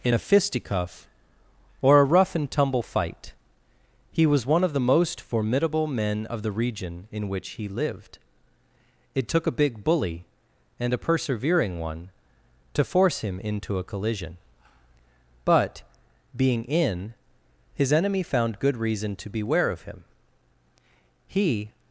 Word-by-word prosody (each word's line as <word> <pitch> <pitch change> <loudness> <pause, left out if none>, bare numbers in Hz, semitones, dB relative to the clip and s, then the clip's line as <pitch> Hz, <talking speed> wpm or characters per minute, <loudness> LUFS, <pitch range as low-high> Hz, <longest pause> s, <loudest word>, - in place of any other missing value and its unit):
In 120 -1 +3
a 115 - +3
fisticuff 125 - 0 0.7
or 145 +2 +8
a 140 - +7
rough 185 +5 +5
and 150 -5 -2
tumble 135 -4 +2
fight, - - -4 0.8
he 160 -1 +3
was 145 -5 +3
one 160 +6 +3
of 180 - +2
the 140 - 0
most 135 +7 +3
formidable 140 +8 0
men 110 -5 -2
of 115 -3 -6
the 110 - -1
region 100 -5 -4
in 105 -1 -5
which 95 -1 -5
he 105 - -7
lived. 100 - -5 1.0
It 135 -4 -1
took 165 0 0
a - - +3
big 135 -9 0
bully, 90 - 0 0.5
and 120 0 -1
a 125 - +1
persevering 140 - 0
one, 80 +2 -7 0.7
to - - +3
force 185 -1 +3
him 95 -4 -4
into 100 -2 -4
a - - -3
collision; 100 -4 -5 1.1
but, - - +3 0.5
being 125 -2 +1
in, 115 - -1 0.6
his 140 -1 +1
enemy 190 +5 +3
found 115 - -1
good 140 -2 +1
reason 110 -2 -2
to 100 +3 -11
beware 105 -1 +1
of - - -9
him. - - -13 1.2
He 125 - -1
120 Hz, 140 wpm, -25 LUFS, 105-150 Hz, 1.2 s, or